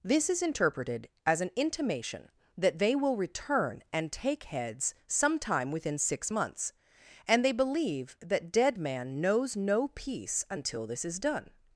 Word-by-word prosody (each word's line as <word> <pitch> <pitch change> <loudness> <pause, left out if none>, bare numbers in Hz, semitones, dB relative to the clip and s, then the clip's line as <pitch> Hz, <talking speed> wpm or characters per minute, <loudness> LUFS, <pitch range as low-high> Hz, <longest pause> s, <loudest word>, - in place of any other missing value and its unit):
This 300 +7 +4
is 365 0 +2
interpreted 130 - 0 0.2
as 160 +2 +4
an 180 -1 -2
intimation 305 +3 -2 0.3
that 180 -2 +2
they 215 +6 +5
will 280 -3 +2
return 220 - -1
and 160 -1 -1
take 275 - -2
heads 125 -2 -2
sometime 290 - +2
within 160 -1 -3
six 155 +8 +1
months, 215 0 -2 0.5
and 235 +3 +6
they 265 - +5
believe 265 - -1
that 170 -1 -2
dead 240 -1 +5
man 135 -3 -4
knows 225 +6 +2
no 205 +7 +2
peace 270 -2 -3
until 115 -11 -4
this 120 +7 -4
is 170 +2 -4
done." 295 +7 -2
195 Hz, 155 wpm, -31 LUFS, -, 0.5 s, and